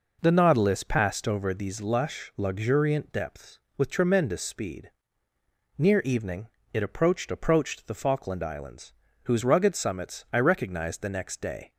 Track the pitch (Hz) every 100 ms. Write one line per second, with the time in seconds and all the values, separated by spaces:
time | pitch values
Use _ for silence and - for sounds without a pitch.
0 | _ _ 165 175 175 131 101 92 - -
1 | 101 - - 104 98 95 98 104 104 120
2 | 151 - - - 98 95 110 143 151 151
3 | - 107 73 - - - _ - 135 -
4 | 180 190 131 85 - - 101 69 - _
5 | _ _ _ _ _ _ _ - 170 208
6 | - 120 104 90 107 _ _ 113 101 -
7 | 165 185 - - - 160 - - - 107
8 | 139 135 - 92 82 73 69 58 - _
9 | _ _ - 117 123 165 139 - 107 92
10 | 87 - - 117 139 180 101 90 82 -
11 | 101 95 - - 95 57 -